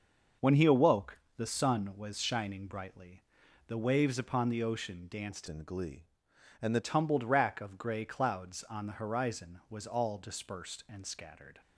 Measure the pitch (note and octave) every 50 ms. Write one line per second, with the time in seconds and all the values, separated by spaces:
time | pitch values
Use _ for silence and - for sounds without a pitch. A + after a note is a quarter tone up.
0 | _ _ _ _ _ _ _ _ - C3+ C#3+ C#3+ E3 D#3 C#3 B2 C#3+ E3 B2 G#2
1 | - - - - _ _ _ - A#2 - - - D3 C3 B2 G#2+ G2 G2 F#2+ G2+
2 | G#2 G#2 G2+ - - - B2 A#2 G#2+ G2+ G2 F#2+ G2 F#2+ - G2 F#2+ F#2+ - F#2+
3 | F2+ F2+ F#2 F#2 _ _ _ _ _ _ _ _ _ - A#2 A2+ A2 B2 C3+ C#3+
4 | D3 C#3 B2 B2+ A#2+ - - B2 A#2+ A#2+ A#2 A#2 A2+ A2+ A2+ A2 - - F#2 F2
5 | F2+ E2+ - G#2+ G#2 G#2 - - - - E2 D#2 D#2 - F#2 F#2 F2+ D#2+ C2+ E2
6 | E2 _ _ _ _ _ _ _ - - - _ - A2 A2+ A#2 - - - D#3
7 | D#3+ D3+ D3+ C3+ A#2+ A2+ C3+ C#3 B2 G#2 - - G#2+ G2+ F#2+ F#2 - A#2 A2 A2
8 | A2 - - - C3+ A#2+ G2+ F#2 F#2 F2+ F#2 - - - A2+ G#2+ G#2 G#2 G2 -
9 | A2 G#2 A2 A#2+ B2+ A#2+ G#2+ - F2+ E2+ F2 F2+ _ _ A2 G#2+ F#2+ G#2 A2 A#2+
10 | A#2+ A2 G#2 G2 F2 A2 - - - - G2+ F2+ E2+ - - - - - G#2+ G2
11 | F#2+ - - - E2+ D#2 D#2 - C#2+ D#2 D#2+ - _ _ _